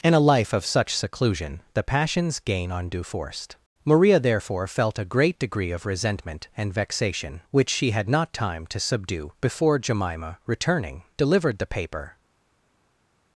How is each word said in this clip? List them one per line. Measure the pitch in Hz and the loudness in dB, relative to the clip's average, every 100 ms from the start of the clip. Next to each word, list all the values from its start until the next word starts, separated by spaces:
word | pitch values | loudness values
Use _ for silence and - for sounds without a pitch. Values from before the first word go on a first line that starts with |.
In | 165 | 6
a | 160 | 6
life | 147 135 107 | 8 6 4
of | 104 | 0
such | - 135 110 | 2 0 0
seclusion, | - 101 - 123 87 78 78 _ | -2 -6 0 0 0 -6 -10 _
the | - | -2
passions | - 135 156 175 170 - | 0 0 2 0 -2 -4
gain | - 92 87 | -2 -2 -2
undue | 90 90 90 | -4 -6 -6
force; | 85 95 - - - - _ _ | -6 -8 -8 -10 -16 -20 _ _
Maria | 147 156 202 180 | 2 6 8 6
therefore | 127 107 - 95 | 4 0 -2 -6
felt | 92 - 110 110 | -2 0 0 0
a | |
great | 92 127 160 - | -2 2 2 0
degree | 123 107 90 | -4 -2 -2
of | 85 | -4
resentment | 104 92 107 98 85 78 - - | -4 -2 -2 -4 -8 -14 -12 -6
and | 104 | -4
vexation, | 98 101 - 107 87 78 78 _ | -2 -4 -2 -2 -4 -8 -12 _
which | 139 131 | 2 2
she | - 127 | 0 0
had | 107 98 | 0 0
not | 147 165 | 0 -2
time | - 107 82 | -4 -6 -6
to | 82 107 | -8 -6
subdue, | - 120 92 87 76 _ | -4 -4 -4 -8 -8 _
before | 127 - 160 143 | -4 2 2 2
Jemima, | - 107 92 82 80 85 - | 0 -2 -2 -4 -10 -12 -6
returning, | 117 - 175 82 67 _ - | -2 0 0 -2 -12 _ -2
delivered | 143 190 160 101 | 2 2 2 -2
the | - | -4
paper. | 110 82 80 69 _ _ _ _ _ _ _ _ _ _ _ _ | -4 -6 -8 -12 _ _ _ _ _ _ _ _ _ _ _ _